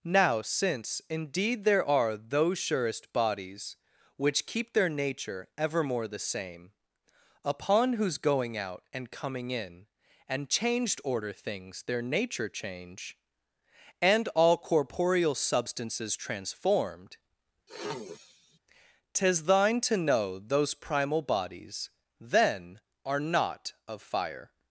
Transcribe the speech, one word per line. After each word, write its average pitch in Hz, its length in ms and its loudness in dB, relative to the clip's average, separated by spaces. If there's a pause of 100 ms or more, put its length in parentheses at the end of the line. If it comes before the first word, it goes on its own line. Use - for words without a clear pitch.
Now 170 380 4
since - 680 -2
indeed 190 540 -2
there 202 220 4
are 120 320 4
those 147 400 2
surest 123 560 -2
bodies 101 640 -2 (400)
Which 143 300 2
keep 226 260 -4
their 196 160 4
nature 139 580 -4 (100)
evermore 147 500 0
the 104 120 -8
same, 90 520 -8 (760)
Upon 220 480 2
whose 208 240 0
going 127 400 0
out 95 340 -8
and 127 200 -8
coming 127 400 -6
in 98 340 -6 (420)
And 139 220 -4
changed 240 540 0
order 107 300 -2
things 95 500 -10
their 123 180 -2
nature 131 480 -4
change, 90 680 -12 (840)
And 208 280 4
all 165 280 6
corporeal 170 760 2
substances 113 800 -2
transformed, 101 1040 -2 (2000)
'Tis 185 320 0
thine 202 360 4
to 220 160 0
know 113 420 2
those 139 360 0
primal 147 480 -2
bodies, 92 680 -4 (300)
then, 117 640 0 (240)
Are 139 160 -2
not 147 520 0 (140)
of 107 160 -10
fire. 80 480 -4 (200)